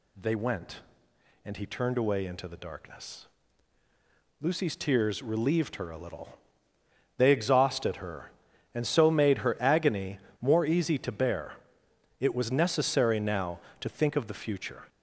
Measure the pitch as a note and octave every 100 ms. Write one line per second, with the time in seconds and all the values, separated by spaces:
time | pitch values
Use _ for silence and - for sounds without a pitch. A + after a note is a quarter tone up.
0 | _ G2 A2 A2 A#2+ G2 E2 - - _
1 | _ _ _ _ G2+ G2+ G2+ - B2 B2
2 | A2 G2+ F#2 F2+ F2 E2+ E2+ D2+ - -
3 | - - - _ _ _ _ _ _ _
4 | _ _ _ _ D3+ F3+ E3+ - - B2+
5 | G#2+ G2+ A#2 A2 A#2+ E3 D#3 - F2 E2
6 | F2 - - - _ _ _ _ _ _
7 | _ - C3 C3+ G#2+ C3 C3+ - G2+ -
8 | F#2 D#2 - _ _ _ _ A#2+ A#2+ -
9 | D#3+ D#3 C#3+ B2 A#2 A2 B2+ D#3+ D#3 G#2
10 | F#2+ G2 - _ B2 E3 D#3 F3 D#3 D3
11 | - G2+ C3 F#2 C#2+ - _ _ _ _
12 | _ _ C3 B2 A2+ C3+ F3 - - C#3+
13 | A#2 A2 G#2 G#2 F2+ F2 - - B2 -
14 | D3+ D3 A2 G2+ - G2 - C2 - _